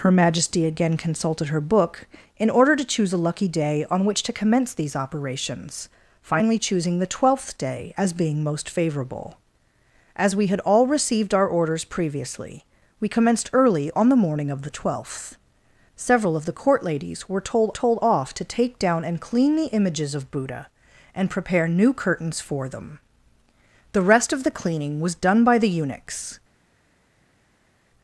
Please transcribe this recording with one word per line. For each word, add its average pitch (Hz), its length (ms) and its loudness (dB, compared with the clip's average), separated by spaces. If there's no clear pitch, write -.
Her 185 100 6
Majesty 170 540 4
again 160 320 0
consulted 160 520 -4
her 156 120 0
book 170 460 2
in 214 100 2
order 269 260 6
to 285 80 -4
choose 202 300 -2
a 180 80 0
lucky 170 260 0
day 151 440 0
on 180 120 2
which 202 200 0
to 233 100 -6
commence 240 400 2
these 151 220 -6
operations, 135 920 -8
finally 220 340 0
choosing 175 400 -2
the 185 80 0
twelfth 262 540 0
day 127 400 -8
as 190 120 0
being 160 320 -2
most 151 240 -4
favorable. 143 680 -4
As 196 200 2
we 202 120 2
had 190 140 0
all 226 260 4
received 226 480 0
our 190 100 4
orders 160 380 0
previously, 143 840 -8
we 208 100 -2
commenced 233 440 2
early 196 420 4
on 226 140 6
the 277 60 6
morning 151 340 2
of 139 140 -6
the 143 80 -10
twelfth. - 640 -8
Several 214 400 2
of 156 100 -4
the - 120 -6
Court 277 260 2
ladies 165 460 -6
were 190 120 -2
told 220 300 0
told 233 320 0
off 202 320 0
to 185 100 -8
take 247 320 -2
down 170 280 0
and 170 160 -4
clean 277 340 2
the 320 180 -2
images 156 400 0
of 135 180 -8
Buddha 131 360 -8
and 190 160 -2
prepare 175 360 0
new 185 240 4
curtains 165 480 -2
for 135 300 -6
them. 147 300 -14
The 196 100 2
rest 214 280 4
of 269 120 -2
the 302 80 0
cleaning 151 500 -4
was 170 140 -2
done 208 280 2
by 240 140 6
the 220 140 4
eunuchs. - 680 -6